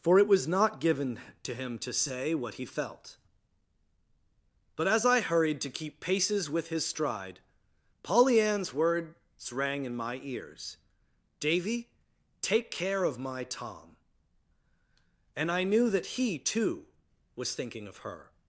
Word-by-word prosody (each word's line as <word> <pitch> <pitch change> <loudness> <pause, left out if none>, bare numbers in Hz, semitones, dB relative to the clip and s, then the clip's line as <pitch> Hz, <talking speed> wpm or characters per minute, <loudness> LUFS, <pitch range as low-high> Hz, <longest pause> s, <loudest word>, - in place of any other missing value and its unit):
For 175 +2 +7
it 200 +1 +8
was 195 -9 +5
not 210 +5 +2
given 140 -7 +1 0.2
to 125 - -4
him 125 -1 -6
to 125 - -5
say 135 +2 0
what 120 -9 -3
he - - -7
felt; - - -8 1.6
but 160 - 0
as 220 +4 +4
I 250 0 +7
hurried 160 -6 +2
to 140 - -2
keep 150 +3 -8
paces 190 -1 +1
with 165 +2 -2
his 160 -1 -1
stride, 110 - -3 0.6
Polly 240 +3 +6
Ann's 205 -7 0
words 165 +2 +1 0.4
rang 140 +2 -2
in 120 -1 -6
my 120 +2 -5
ears, 135 -3 -9 0.6
"Davy, 185 +10 0 0.5
take 225 +1 +1
care 190 +2 -1
of 130 -8 -1
my 130 -1 -6
Tom," - - -10 1.4
and 155 +4 0
I 180 +1 +2
knew 220 +5 +4
that 195 +3 -1
he, 235 - 0
too, 325 - -1 0.5
was - - -3
thinking - - -8
of - - -16
her. - - -13
165 Hz, 145 wpm, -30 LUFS, 135-205 Hz, 1.6 s, it